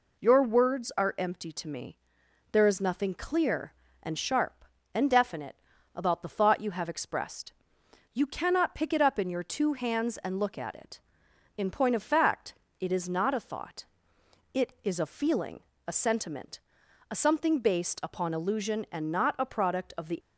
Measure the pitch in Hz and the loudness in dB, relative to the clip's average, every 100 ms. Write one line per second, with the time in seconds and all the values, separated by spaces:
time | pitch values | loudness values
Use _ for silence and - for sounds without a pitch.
0 | _ _ 208 262 254 233 254 269 240 - | _ _ 6 6 6 4 4 0 -4 -2
1 | 196 - 180 180 165 - 156 135 123 - | -2 -2 -6 -6 -10 -10 -8 -8 -10 -16
2 | _ _ _ _ _ 214 208 190 196 180 | _ _ _ _ _ 4 6 4 -2 0
3 | 196 180 - 330 294 151 - _ _ _ | -4 -4 -2 0 2 0 -6 _ _ _
4 | - 160 - 262 - _ - _ _ 214 | -6 -6 0 0 0 _ -20 _ _ 0
5 | 269 247 247 160 143 - _ _ _ - | 4 4 4 -4 -10 -16 _ _ _ -2
6 | 180 170 165 - 208 - 208 175 165 - | 0 0 -4 2 4 4 0 -4 -6 -6
7 | - 143 - - - _ _ _ _ - | -4 -4 -6 -10 -16 _ _ _ _ -20
8 | _ 233 277 - 359 359 349 - 302 311 | _ -2 -2 0 2 2 0 -2 -2 4
9 | 285 240 185 175 175 - 302 269 240 226 | 2 2 -4 -4 -6 0 0 0 -2 -2
10 | 233 220 185 190 202 - 117 - - - | -2 -4 -4 -2 -2 -4 -10 -10 -18 -20
11 | _ _ _ _ _ - 190 - 254 233 | _ _ _ _ _ -4 -4 0 2 2
12 | - 302 233 - - _ _ _ 180 185 | 2 2 2 0 -12 _ _ _ -2 -2
13 | 175 180 220 262 - 131 - - - _ | -2 -2 0 -2 -6 -10 -10 -14 -18 _
14 | _ _ _ _ _ 262 254 _ 202 175 | _ _ _ _ _ -2 -2 _ -4 -2
15 | 160 - 285 254 147 - _ _ - - | -4 -2 0 0 -2 -10 _ _ -4 0
16 | 240 226 180 143 - - _ _ _ _ | 2 0 -2 -10 -12 -18 _ _ _ _
17 | _ 214 294 320 330 311 220 175 175 - | _ 2 4 4 2 2 2 2 -2 -4
18 | 165 - 175 160 175 214 202 214 - 160 | -8 -4 -2 -2 -2 -2 -2 -4 -6 -6
19 | 156 170 254 - 160 - 185 180 - - | -2 0 0 -2 -4 0 0 0 -6 -12
20 | 156 170 _ | -8 -8 _